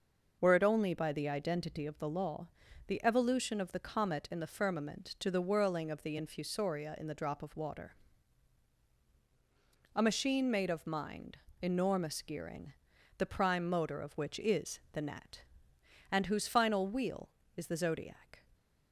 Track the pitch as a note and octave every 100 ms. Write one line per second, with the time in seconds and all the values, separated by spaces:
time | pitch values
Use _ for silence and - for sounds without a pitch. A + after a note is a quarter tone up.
0 | _ _ _ _ F3+ F3+ G3+ A3+ G3+ D#3+
1 | D#3+ D3 D3 C#3+ D#3+ F3 D#3+ - D3 D3
2 | D3+ E3+ F#3 D3+ E3+ _ - - - G3
3 | A#3 A#3 A#3+ B3+ - G#3+ F#3 F#3 - A3+
4 | G#3 D3 - E3+ D#3+ - G3 E3 D3 -
5 | F#3+ - G3 F3+ F3+ G#3 G3+ E3+ D#3+ D3+
6 | D#3+ D3+ D#3+ - D3 - G3+ D3 D3+ D3+
7 | D#3 D3 D3+ D3 D3+ - D3+ - - -
8 | - _ _ _ _ _ _ _ _ _
9 | _ _ _ _ _ _ _ _ _ -
10 | A3 - C4+ C4+ C4 G#3 F#3 E3 - D#3
11 | - - - - - - F3+ F3+ F#3 F#3+
12 | D#3+ - - D3+ - - - - _ _
13 | _ - F#3 - F#3+ F3+ F3 F3 D#3 C#3+
14 | D3 - C#3+ - A3 F3 - - - -
15 | D3 - - - - - - _ _ -
16 | - G3 F#3 G#3 - A#3+ A3 G3+ F#3+ B3
17 | G#3+ - - _ _ - E3+ E3 E3+ D#3+
18 | - - - - - _ _ _ _